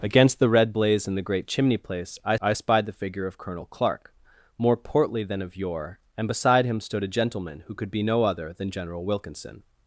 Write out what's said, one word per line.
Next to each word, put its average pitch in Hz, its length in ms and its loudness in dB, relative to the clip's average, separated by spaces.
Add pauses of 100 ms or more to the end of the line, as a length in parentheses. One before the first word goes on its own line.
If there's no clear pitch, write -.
Against 131 360 6
the 127 100 6
red 113 240 4
blaze 107 340 2
in 98 60 -2
the 98 80 -2
great 92 240 -4
chimney 131 320 2
place 90 480 -8
I 107 160 2
I 104 100 2
spied 110 360 2
the 104 40 -8
figure 95 360 -6
of 92 100 -10
Colonel 87 280 -10
Clark, - 460 -4 (460)
more 120 180 4
portly 120 460 0
than 98 200 -4
of 90 140 -10
yore, 87 440 -6 (180)
and 110 100 -4
beside 123 380 4
him 113 140 -2
stood 104 240 -4
a 98 40 -4
gentleman 95 600 -4
who 107 80 -10
could 101 160 -8
be 107 100 -2
no 113 220 2
other 85 280 -2
than 98 200 -6
General 87 340 -8
Wilkinson. 95 560 -6 (240)